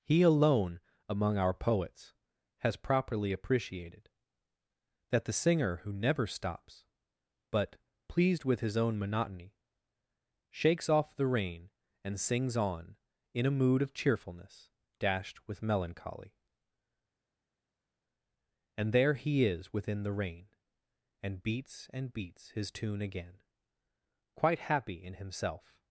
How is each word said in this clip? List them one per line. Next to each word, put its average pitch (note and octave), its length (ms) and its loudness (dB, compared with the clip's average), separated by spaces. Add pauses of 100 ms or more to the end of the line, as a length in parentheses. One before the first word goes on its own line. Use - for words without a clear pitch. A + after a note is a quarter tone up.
He D#3+ 200 4
alone C#3+ 580 6 (280)
among G#2 300 2
our F#2 160 4
poets - 600 -2 (440)
has A2+ 180 -2
properly G#2+ 560 -2
appreciated - 760 -4 (1000)
that A#2+ 160 2
the A2 80 -4
singer C#3+ 440 2
who G2+ 140 -10
never A#2 340 0
stops, - 600 -8 (680)
but, G2+ 260 0 (300)
"pleased F3 380 2
with B2+ 160 2
his A2 160 0
own A2+ 200 2
monotony," G2+ 580 -4 (920)
shakes - 400 0
off D3+ 260 2
the C#3 120 -2
rain F#2 420 -2 (340)
and G2+ 160 -6
sings B2 380 0
on F2+ 400 -2 (360)
in C#3 120 0
a C#3 120 0
mood C3 240 4
of C#3 120 -2
cheerfulness - 800 -4 (280)
dashed F#2+ 480 -2
with G#2 140 -8
melancholy: G2 760 -4 (2500)
And G#2+ 140 -2
there C3 240 4
he C#3+ 280 0
is F2+ 300 -2
within G#2 300 -4
the G2+ 100 -4
rain, F#2+ 340 -6 (760)
And G2 200 -6
beats A2+ 500 -6
and C3 180 -8
beats - 380 -10
his G2+ 220 -8
tune G#2 280 -6
again, F#2 440 -8 (880)
Quite E3 240 2
happy G2+ 460 -2
in F2+ 100 -10
himself. F#2 640 -8 (120)